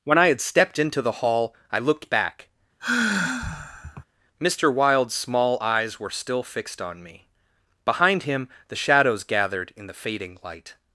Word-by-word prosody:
When 150 Hz, +2 st, +4 dB
I 175 Hz, +1 st, +8 dB
had -, -, +1 dB
stepped 185 Hz, -, +3 dB
into 150 Hz, -2 st, 0 dB
the 115 Hz, -2 st, -3 dB
hall 115 Hz, -1 st, 0 dB, 0.2 s
I -, -, 0 dB
looked 150 Hz, +7 st, -1 dB
back. -, -, -1 dB, 1.9 s
Mister 180 Hz, +2 st, +2 dB
Wilde's 135 Hz, -3 st, +3 dB
small 125 Hz, 0 st, 0 dB
eyes 110 Hz, 0 st, -1 dB
were -, -, -8 dB
still 125 Hz, -1 st, -4 dB
fixed 125 Hz, -, -9 dB
on 85 Hz, 0 st, -10 dB
me. 85 Hz, -1 st, -22 dB, 0.6 s
Behind 180 Hz, +1 st, +3 dB
him, 135 Hz, -3 st, -3 dB, 0.2 s
the -, -, -11 dB
shadows 140 Hz, -8 st, +4 dB
gathered 100 Hz, -2 st, -2 dB
in 105 Hz, -2 st, -16 dB
the 95 Hz, -, -14 dB
fading 100 Hz, -4 st, -8 dB
light. -, -, -15 dB
125 Hz, 155 wpm, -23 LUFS, 110-145 Hz, 1.9 s, I